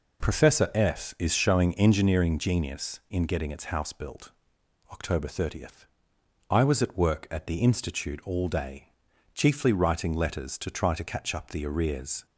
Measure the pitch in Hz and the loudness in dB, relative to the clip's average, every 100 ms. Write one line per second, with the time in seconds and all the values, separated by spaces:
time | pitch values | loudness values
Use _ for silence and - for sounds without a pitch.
0 | _ _ - - 151 - 98 110 98 - | _ _ -2 4 4 4 0 2 2 0
1 | - - 85 - - 92 90 92 104 101 | -12 -4 -2 0 2 4 4 6 4 6
2 | 98 92 85 78 - 87 71 69 - - | 4 4 2 0 0 0 -2 -8 -12 -14
3 | _ 92 82 87 78 71 - 78 73 - | _ -4 -2 -2 -4 -8 -6 -6 -6 -10
4 | 71 - - _ _ _ _ _ _ - | -12 -12 -20 _ _ _ _ _ _ -16
5 | - 85 73 - 82 71 64 - _ _ | -2 -2 -2 -4 -4 -6 -16 -20 _ _
6 | _ _ _ _ _ 104 135 147 123 - | _ _ _ _ _ 2 4 2 0 2
7 | 85 78 - 80 - 82 120 117 - - | 0 0 -6 -8 -6 2 2 2 -4 -8
8 | - 73 - 90 90 82 67 69 _ _ | -8 -8 -4 -2 0 -2 -4 -12 _ _
9 | _ _ _ - 147 143 131 98 85 82 | _ _ _ 0 0 2 2 4 2 2
10 | 85 80 80 - 67 - - - 92 78 | -2 0 -2 -4 -10 -10 -10 -2 0 0
11 | 82 - - 78 - 80 73 76 80 67 | -4 -6 -6 -8 -8 -6 -4 0 0 -2
12 | 69 - _ | -8 -12 _